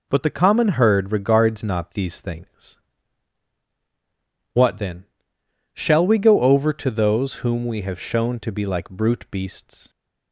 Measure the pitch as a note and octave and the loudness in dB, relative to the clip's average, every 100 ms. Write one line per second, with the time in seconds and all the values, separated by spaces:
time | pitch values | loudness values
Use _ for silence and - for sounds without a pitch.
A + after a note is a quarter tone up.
0 | _ C#3+ D3+ - F#3 A3 A3+ B2+ A#2 G2 | _ -2 -2 2 2 2 0 2 4 2
1 | G2 G#2 G2+ A2+ A2+ A2+ G#2+ F2+ E2+ - | 0 -4 2 2 2 -2 -4 -4 -4 -4
2 | F2+ - - E2 - _ - _ _ _ | -6 -6 -10 -10 -14 _ -20 _ _ _
3 | _ _ _ _ _ _ _ _ _ _ | _ _ _ _ _ _ _ _ _ _
4 | _ _ _ _ _ A#2+ B2 G2 F#2+ F2 | _ _ _ _ _ 2 2 0 -8 -8
5 | - _ _ _ _ _ _ - - D#3 | -16 _ _ _ _ _ _ -10 0 2
6 | F3+ A3 A3 G3+ B2+ C#3 D3 D3 C3+ A2 | 2 4 4 4 4 4 2 -2 -4 0
7 | G#2 A2 C3+ - A#2+ A#2+ A#2+ A2 G2 F2+ | 2 2 -2 -4 -2 -2 -4 -6 -6 -8
8 | - A#2 A#2 B2 A#2 G2+ G2+ F2+ - F#2+ | -4 -2 -2 -4 -6 -4 -2 -4 -6 -2
9 | A2 A#2+ - G2 F#2+ - _ - - _ | 0 0 -4 -6 -6 -10 _ -20 -20 _
10 | _ _ _ | _ _ _